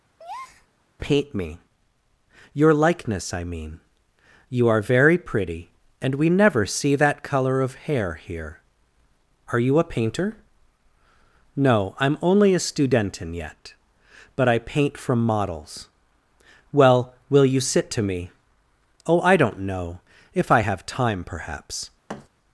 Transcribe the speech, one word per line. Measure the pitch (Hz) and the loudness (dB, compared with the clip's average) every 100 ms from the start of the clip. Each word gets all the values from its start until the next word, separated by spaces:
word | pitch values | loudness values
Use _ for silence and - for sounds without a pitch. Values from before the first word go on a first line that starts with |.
| _ _ 659 932 1077 _ _ _ _ _ | _ _ -16 -16 -16 _ _ _ _ _
"Paint | - 143 139 | -2 -2 -2
me?" | 104 82 85 _ _ _ _ _ _ _ _ - | -10 -10 -14 _ _ _ _ _ _ _ _ -16
"Your | 143 156 | 2 4
likeness, | 147 160 170 - 98 - | 4 2 0 -4 -6 -6
I | 90 | -8
mean. | 87 85 78 80 _ _ _ _ _ _ _ | -8 -10 -12 -16 _ _ _ _ _ _ _
You | 123 117 | 0 2
are | 110 | 2
very | 101 123 147 170 | 2 4 4 4
pretty, | - 117 87 82 90 _ _ _ | -2 -4 -4 -8 -14 _ _ _
and | 131 | -4
we | 135 160 | 0 2
never | 180 208 127 98 | 4 4 4 0
see | - 147 | -2 0
that | 139 147 - | 2 2 0
color | - 135 131 131 | -4 -2 0 0
of | 131 | -2
hair | - - 143 95 | -6 -4 -2 -2
here." | 80 - 82 78 78 _ _ _ _ _ _ _ _ - | -6 -10 -10 -10 -16 _ _ _ _ _ _ _ _ -6
"Are | 120 | -2
you | 123 147 | 2 2
a | |
painter?" | 170 - 113 - 196 - _ _ _ _ _ _ _ _ _ _ _ - | 0 -2 -2 -2 -6 -6 _ _ _ _ _ _ _ _ _ _ _ 0
"No, | 139 110 98 - | 2 2 0 -4
I'm | 139 151 | -4 0
only | 170 202 202 | 2 4 4
a | 180 | 2
Studentin | - - 135 123 98 - 82 | -2 -2 0 2 0 -6 -10
yet; | 85 76 - - _ _ _ _ - - | -10 -12 -16 -20 _ _ _ _ -20 -12
but | - 123 | -2 2
I | 117 | 2
paint | - 151 143 - | -2 -2 -2 -4
from | - 123 | -2 0
models. | 117 110 95 80 76 - - _ _ _ _ _ _ _ _ | 0 0 -4 -8 -14 -20 -20 _ _ _ _ _ _ _ _
Well, | 143 131 123 123 _ _ | 4 6 6 0 _ _
will | 139 135 | 4 4
you | 131 | 2
sit | 127 175 - | 0 -2 -2
to | - | -4
me?" | 101 90 87 _ _ _ _ _ _ _ - | -4 -4 -10 _ _ _ _ _ _ _ 0
"Oh, | 170 | 2
I | 175 190 | 4 4
don't | 120 92 | 2 0
know. | 98 92 85 87 _ _ _ | -6 -6 -8 -12 _ _ _
If | - - | -6 2
I | 131 | 2
have | 107 95 | 2 -4
time, | - - 120 98 | -8 -4 -2 -2
perhaps." | 85 82 - 71 - - - _ _ - - _ _ | -8 -12 -10 -14 -12 -14 -14 _ _ -18 -18 _ _